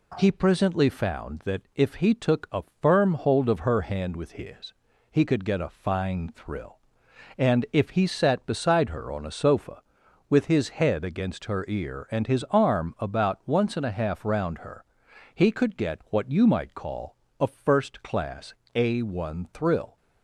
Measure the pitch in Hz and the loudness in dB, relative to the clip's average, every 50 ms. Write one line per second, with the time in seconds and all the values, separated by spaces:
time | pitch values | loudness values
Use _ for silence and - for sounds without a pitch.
0 | _ _ - - 190 196 - _ 180 190 185 165 196 190 175 165 147 131 - - | _ _ -2 2 2 2 4 _ 2 2 4 4 2 0 2 2 2 2 2 0
1 | 113 95 78 65 57 64 76 80 - 98 95 95 _ _ _ - 139 - - - | -4 -2 -2 -4 -8 -10 -12 -8 -6 -4 -6 -6 _ _ _ 0 0 0 0 0
2 | 165 220 226 - - - 156 156 - _ - 98 - _ _ _ - 147 175 196 | 2 2 2 2 2 0 0 0 -2 _ -8 -8 -8 _ _ _ 2 4 4 4
3 | 202 196 170 139 - 143 135 139 135 117 110 87 - 123 120 110 87 - 98 95 | 4 2 0 0 2 2 4 4 4 2 0 0 0 0 0 0 0 -2 -4 -4
4 | 90 90 85 82 80 - - - - - - - - - _ _ _ _ _ _ | -2 -4 -4 -6 -10 -10 -10 -14 -14 -14 -14 -18 -20 -20 _ _ _ _ _ _
5 | _ _ _ 151 151 - 135 110 95 107 101 92 82 - _ _ _ 101 95 95 | _ _ _ 0 2 2 0 -2 0 -2 -2 -2 -4 -8 _ _ _ -2 -2 0
6 | 92 95 92 90 85 80 - - - - 73 64 55 - - _ _ _ _ _ | 0 -2 -2 -4 -6 -6 -10 -14 -14 -10 -10 -10 -12 -14 -20 _ _ _ _ _
7 | _ _ _ - - - - - 135 127 120 120 120 - - 156 135 - - 180 | _ _ _ -20 -20 -20 -4 0 2 2 4 2 0 2 0 0 0 2 0 0
8 | 190 180 - - - 143 127 - _ - 117 - - 170 170 170 156 - 78 - | 0 0 0 0 2 2 2 0 _ -6 -6 -2 0 2 2 2 0 -2 -6 -10
9 | 58 62 71 73 73 78 - - - 143 147 120 - - - - _ _ _ _ | -8 -8 -8 -8 -8 -10 -8 0 2 4 4 2 0 -10 -20 -20 _ _ _ _
10 | _ _ _ _ _ _ 139 143 - - 160 151 123 - - - 165 143 101 78 | _ _ _ _ _ _ 2 2 4 4 2 2 2 -2 -2 0 2 2 2 0
11 | 80 92 85 95 95 92 92 - - - 104 95 92 - 104 101 85 67 65 67 | -4 -6 -6 -4 -6 -6 -6 -8 -6 -4 -4 -4 -4 -4 -4 -4 -4 -6 -8 -10
12 | - _ 110 113 110 123 131 127 131 - - 214 220 165 113 87 82 82 - - | -10 _ -4 -4 0 0 0 -2 0 2 2 4 4 4 2 0 -2 -4 -6 -6
13 | 110 101 101 110 107 98 - _ _ - 143 185 208 202 - 165 143 123 101 120 | -8 -4 0 0 0 0 -2 _ _ -2 0 0 0 0 -2 -4 -6 -4 -4 -2
14 | 113 104 90 - - 107 107 107 95 85 82 - - - - - _ _ _ _ | -2 -2 -2 -4 -2 -2 0 0 -2 -4 -6 -8 -12 -16 -16 -18 _ _ _ _
15 | _ _ - - - - _ - 170 226 220 - 247 226 - - 101 82 78 - | _ _ -20 -20 -20 -20 _ 2 2 2 2 0 -2 -2 -2 -4 -4 -4 -4 -8
16 | - _ - 104 - 131 135 190 247 226 135 85 73 - _ - - 80 67 60 | -8 _ -2 -2 -2 0 2 4 6 6 4 2 0 -6 _ -10 -8 -8 -8 -8
17 | 62 - _ _ _ _ _ _ 139 135 _ _ _ - 139 139 131 - - - | -10 -14 _ _ _ _ _ _ -4 -4 _ _ _ 2 2 2 2 -4 -16 -20
18 | - - - 101 82 67 65 71 - - - _ _ _ _ 120 120 117 117 120 | -10 -4 -4 -4 -4 -4 -8 -14 -16 -20 -20 _ _ _ _ 0 0 2 0 -2
19 | 120 107 90 87 85 78 78 87 87 - _ - 151 165 160 113 - - _ _ | -2 -4 -4 -4 -4 -4 -6 -8 -10 -10 _ -4 0 0 0 0 -2 -8 _ _
20 | _ _ _ _ | _ _ _ _